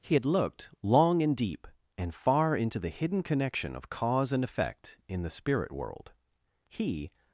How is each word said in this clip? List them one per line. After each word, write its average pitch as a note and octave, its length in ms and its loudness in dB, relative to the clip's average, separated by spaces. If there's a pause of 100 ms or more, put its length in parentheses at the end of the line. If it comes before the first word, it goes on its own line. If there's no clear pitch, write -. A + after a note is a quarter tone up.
He - 140 0
had B2+ 100 4
looked C#3+ 460 0 (120)
long D#3+ 400 6
and D3+ 140 4
deep G2 320 -2 (300)
and F2 180 -4
far D3+ 400 2
into A2+ 240 -2
the D#3+ 100 -4
hidden F3 320 -2
connection C3+ 540 -2
of - 140 -12
cause B2+ 420 0
and C3 120 0
effect - 540 -6 (100)
in F2+ 160 -4
the E2 60 -4
spirit - 420 -4
world. A#1+ 420 -10 (560)
He F2 420 -4 (220)